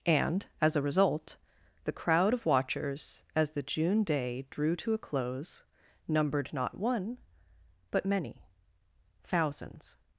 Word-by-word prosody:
And, 165 +4 +3
as 155 -1 +4
a 145 - +3
result, 155 +2 +2 0.5
the - - -1
crowd 175 +7 +3
of 235 -2 -1
watchers 135 +2 0
as 155 -1 +3
the 145 -2 -3
June 170 +10 +2
day 130 -7 -1
drew 155 +5 0
to 225 +3 -1
a 220 - 0
close 135 - -4 0.4
numbered 150 -3 +1
not 130 -3 -2
one, 235 +2 -1 0.7
but 195 - +1
many, 195 -4 -2 0.8
thousands. 160 -5 -2
155 Hz, 130 wpm, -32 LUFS, 140-190 Hz, 0.8 s, as